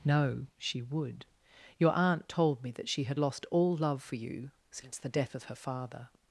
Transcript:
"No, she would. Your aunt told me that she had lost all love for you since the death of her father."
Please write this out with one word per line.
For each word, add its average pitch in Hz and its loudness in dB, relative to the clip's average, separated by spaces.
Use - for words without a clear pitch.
"No, 139 2
she - -6
would. 127 -6
Your 165 6
aunt 180 2
told 147 2
me 123 -8
that - -8
she - -2
had 135 0
lost 143 0
all 175 4
love 147 0
for - -8
you 123 -8
since - -14
the 135 -8
death 127 0
of 127 -10
her 123 -12
father." 123 -8